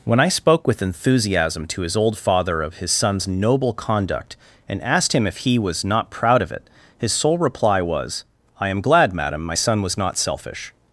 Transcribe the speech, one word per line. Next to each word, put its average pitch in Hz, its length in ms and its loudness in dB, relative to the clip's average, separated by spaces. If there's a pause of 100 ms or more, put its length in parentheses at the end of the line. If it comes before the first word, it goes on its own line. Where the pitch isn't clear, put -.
When 117 160 2
I 156 100 4
spoke 160 360 2
with 120 160 0
enthusiasm 95 840 0
to - 140 -6
his 87 140 -4
old 110 220 2
father 90 440 0
of 78 160 -6
his 87 140 -6
son's 98 360 0
noble 113 460 0
conduct, 98 600 -2 (320)
and 101 140 -6
asked 151 320 0
him 117 140 2
if 85 100 -4
he 123 220 0
was 95 260 -2
not 107 240 0
proud 117 320 4
of 85 100 -4
it, - 180 -12 (280)
his 113 160 -2
sole 156 240 0
reply 113 440 2
was, 80 420 -4 (360)
'I 98 100 -2
am 98 120 -2
glad, 135 320 4
madam, 78 300 -4
my 82 120 -4
son 107 280 0
was 92 160 -4
not 95 200 -2
selfish.' - 560 -8 (200)